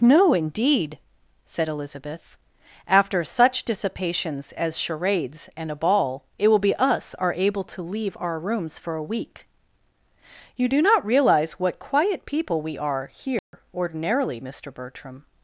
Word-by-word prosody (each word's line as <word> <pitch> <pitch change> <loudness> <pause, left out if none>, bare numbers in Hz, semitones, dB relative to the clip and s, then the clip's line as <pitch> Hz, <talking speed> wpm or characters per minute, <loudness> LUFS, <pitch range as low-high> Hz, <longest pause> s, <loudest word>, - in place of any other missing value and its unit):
"No, 305 +7 +8
indeed," 170 - +1 0.5
said 160 -2 -3
Elizabeth, 150 +1 -9 0.5
"after 190 -1 +4
such 250 - +3
dissipations 175 -8 -3
as 165 -1 -3
charades 165 -3 -2
and 160 -1 -6
a 150 - -5
ball, 155 -5 +1
it 210 - +4
will 215 -1 +6
be 200 0 +2
us 265 - +1
are 180 -1 0
able 195 +1 0
to 180 - -10
leave 200 +3 -5
our 170 -2 -4
rooms 185 -3 -4
for 165 -1 -6
a 155 - -5
week. 225 +8 -7 1.1
You 250 -1 +1
do 275 +2 +3
not 410 +6 +5
realize 210 - +3
what 180 -1 -1
quiet 325 +7 0
people 290 - -2
we 155 -2 -6
are 140 -2 -3
here 250 -6 -6
ordinarily, 175 - -2
Mister 135 +2 -11
Bertram." 130 +2 -13
175 Hz, 150 wpm, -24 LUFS, 155-225 Hz, 1.1 s, No